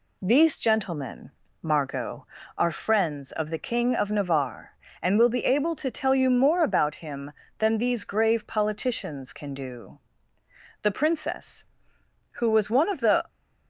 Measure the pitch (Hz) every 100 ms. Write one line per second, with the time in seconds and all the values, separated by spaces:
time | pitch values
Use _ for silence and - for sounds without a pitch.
0 | _ _ 185 262 320 - 226 220 202 156
1 | 127 69 143 _ _ _ 156 151 135 135
2 | 110 131 - - - - 170 160 - 214
3 | 170 147 135 - 151 160 - 240 240 247
4 | 202 214 180 156 131 82 - _ - -
5 | 180 208 240 240 - 285 320 330 262 -
6 | 269 269 262 247 269 359 285 180 151 -
7 | 160 139 139 - - _ 220 220 247 240
8 | - 202 220 226 - 214 214 214 254 -
9 | 175 143 131 - 143 139 131 123 101 143
10 | _ _ _ _ _ - - _ 208 -
11 | 302 330 - - - - - _ _ _
12 | _ _ _ - 233 214 202 240 370 320
13 | 226 185 - _ _ _